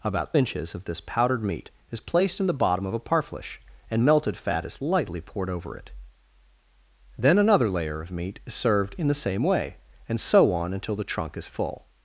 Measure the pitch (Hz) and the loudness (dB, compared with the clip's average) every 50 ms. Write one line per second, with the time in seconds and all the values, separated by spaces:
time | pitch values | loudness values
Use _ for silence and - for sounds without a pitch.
0 | - 110 95 90 78 - - - 131 - - - 80 - - 92 - - 85 - | -4 -2 -2 -2 -2 2 2 2 2 2 -2 -6 -6 -6 -8 -8 -6 -6 -8 -8
1 | - - - 117 120 127 131 117 110 101 87 65 - - _ _ _ _ 117 110 | -8 -4 0 0 2 2 2 0 0 -2 -2 -4 -6 -14 _ _ _ _ -12 -10
2 | - - - 170 190 190 - - 190 185 156 127 110 92 90 92 98 95 101 117 | -8 0 0 2 2 2 0 -2 -2 -2 2 2 2 2 2 2 0 -2 -4 -4
3 | - - 170 160 - - - - - - - - - - - - _ - 113 113 | -2 0 0 0 0 -2 -10 -10 -10 -12 -14 -16 -18 -20 -20 -20 _ -2 0 2
4 | 117 139 156 151 - 107 98 - - 101 82 82 80 - - - 131 156 185 180 | 4 6 4 4 4 0 -4 -2 -4 -2 -2 -2 -4 -6 -8 -6 -4 0 0 0
5 | 120 98 87 85 - - - 101 92 92 90 87 87 - - - - - - - | 0 -2 -6 -8 -8 -8 -6 -4 -4 -2 -4 -4 -6 -8 -12 -12 -14 -14 -16 -16
6 | - - _ _ _ _ _ _ _ _ _ _ _ _ _ _ _ _ _ _ | -16 -18 _ _ _ _ _ _ _ _ _ _ _ _ _ _ _ _ _ _
7 | _ - - - 101 135 175 208 202 214 214 156 123 104 92 87 82 78 78 78 | _ -20 -8 2 4 4 6 6 6 6 4 4 4 2 2 0 -2 -2 -4 -6
8 | 80 85 90 85 85 92 107 - - - - - - 120 107 101 98 101 - - | -6 -6 -6 -4 -4 -4 -6 -10 -12 -8 -6 0 2 2 4 2 2 -2 -4 -2
9 | 165 143 143 - - 98 95 101 131 180 196 123 76 71 - - _ - - - | 0 0 0 0 0 -2 0 0 0 2 2 0 -2 -4 -8 -14 _ -20 -20 -20
10 | - - 117 110 - - - 202 165 110 90 85 85 87 95 95 - - 104 98 | -6 -4 -4 -2 0 4 6 6 8 6 4 2 0 -2 -4 -4 -4 -4 -4 -4
11 | 101 - - - 82 80 - 85 - - - - 101 71 - - - _ _ _ | -4 -4 -4 -4 -4 -4 -6 -10 -12 -10 -4 -4 -4 -4 -4 -10 -16 _ _ _